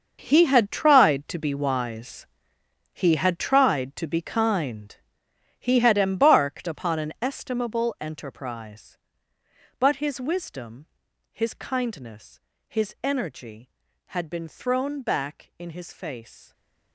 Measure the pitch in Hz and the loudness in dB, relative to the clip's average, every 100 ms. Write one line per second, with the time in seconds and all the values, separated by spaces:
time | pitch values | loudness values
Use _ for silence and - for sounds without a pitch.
0 | _ _ - 311 311 262 202 - 302 277 | _ _ 2 4 6 4 2 0 6 8
1 | 185 139 - 160 147 143 143 131 120 113 | 8 2 -4 -4 -4 -2 0 0 -2 -6
2 | 120 - - _ _ _ _ _ _ - | -12 -18 -20 _ _ _ _ _ _ 0
3 | 180 156 185 175 - 269 262 143 131 - | 2 4 0 -2 2 4 4 2 -4 -6
4 | 151 170 - 226 220 196 143 110 101 - | -4 -4 -2 0 0 0 -2 -6 -12 -20
5 | _ _ _ _ _ _ - 254 233 208 | _ _ _ _ _ _ 0 4 4 4
6 | 190 185 294 214 139 - 180 151 180 160 | 0 4 6 6 4 -4 -8 -4 -2 -2
7 | 151 - 262 - - 247 240 233 233 - | -4 -4 -6 -6 -6 -4 -2 -2 -2 -4
8 | 156 156 143 - 131 117 107 104 - _ | -8 -8 -12 -8 -8 -8 -12 -16 -20 _
9 | _ _ _ _ _ _ _ _ 269 285 | _ _ _ _ _ _ _ _ 0 2
10 | 294 269 254 359 - 139 117 120 156 _ | -4 -4 -4 -4 -6 -12 -12 -14 -20 _
11 | _ _ _ - 226 - - 254 247 156 | _ _ _ -4 -4 -4 -6 -2 -2 -6
12 | 120 107 - _ _ _ _ 220 208 - | -14 -14 -20 _ _ _ _ -4 -4 -4
13 | 269 285 175 - 120 107 123 _ _ _ | -4 -2 -4 -8 -14 -16 -20 _ _ _
14 | _ 180 160 170 165 - 247 254 285 294 | _ -6 -4 -6 -8 -8 -2 -2 -2 -4
15 | 240 156 139 _ _ _ 175 160 175 - | -2 -2 -2 _ _ _ -12 -10 -14 -10
16 | 175 123 113 - - _ _ _ _ | -10 -10 -14 -20 -20 _ _ _ _